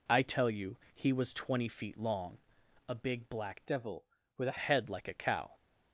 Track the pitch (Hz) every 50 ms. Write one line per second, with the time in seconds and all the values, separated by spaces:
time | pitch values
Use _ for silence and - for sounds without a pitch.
0 | _ - 120 131 131 - - 143 127 117 110 101 98 95 113 - - - _ -
1 | - 139 131 127 127 - - - - - 131 123 120 110 - - 113 104 - -
2 | 110 113 107 95 90 90 - - _ _ _ _ _ _ _ - _ - 127 113
3 | - 135 123 120 117 _ - 110 104 98 95 - _ - 147 135 113 110 90 78
4 | _ _ _ _ _ _ _ - 127 127 - - - - 147 131 110 - 95 92
5 | - - 92 - - 131 110 82 - - - _ _ _ _ _ _ _